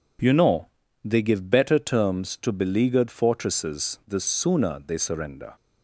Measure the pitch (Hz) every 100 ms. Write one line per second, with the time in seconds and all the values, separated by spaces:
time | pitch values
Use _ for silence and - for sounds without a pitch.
0 | _ - 123 147 165 82 - _ _ _
1 | 107 113 110 104 92 123 139 151 - 120
2 | 101 92 92 - - 95 95 98 127 127
3 | 120 - 117 113 104 - 80 73 - -
4 | - 98 - - 170 180 95 71 71 80
5 | - 80 76 67 53 - _ _